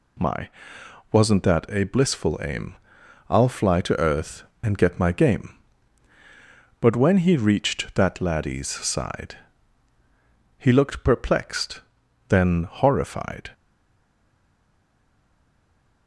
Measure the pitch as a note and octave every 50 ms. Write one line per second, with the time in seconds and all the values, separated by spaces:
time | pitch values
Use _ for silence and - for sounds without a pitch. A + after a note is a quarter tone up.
0 | _ _ _ - F#2+ C2+ G1+ - - - _ - - - - - - - - -
1 | _ _ - G#2+ A2 G#2+ G#2+ F#2 - G#2+ E2+ D#2+ - - G#2 G2+ G2 F#2+ - A#2+
2 | C#3 - - - - E2 D2+ - - D2 C2+ A1+ G1+ E2+ - - _ _ _ _
3 | - - - _ _ _ - G#2 B2 B2+ - - A2+ G2 F2 F2+ F#2+ - - -
4 | D#2+ D#2+ C#2+ D2+ D#2+ - - - - _ _ _ - A2 G2+ - F2+ F2 - -
5 | F#2 F2 F2 - E3 C#3 F#2+ - - - - _ _ _ _ _ _ _ _ _
6 | _ _ _ _ _ - - - - - - _ _ _ _ _ - A#2 G#2+ A2+
7 | B2+ E3 G3 G3 E3 F3+ F#3 C3+ G#2+ G#2 G#2 F#2 - - - - - - - -
8 | G2 F2+ - - F#2 F2 D#2+ D#2 - C#2+ C2 C2+ C#2 - - - - - - -
9 | A#1+ - - - - - - - _ _ _ _ _ _ _ _ _ _ _ _
10 | _ _ _ _ _ _ _ _ _ _ _ _ - B2+ B2 C3+ C#3 - - -
11 | _ - A#2+ - - - F3+ - - - - - - - - - _ _ _ _
12 | _ _ _ _ _ _ G#2+ F#2+ F2+ F2+ F2 E2+ E2 - - - - C#3 C3+ E2+
13 | C2+ - - - - - - - _ - - _ _ _ _ _ _ _ _ _
14 | _ _ _ _ _ _ _ _ _ _ _ _ _ _ _ _ _ _ _ _
15 | _ _ _ _ _ _ _ _ _ _ _ _ _ _ _ _ _ _ _ _
16 | _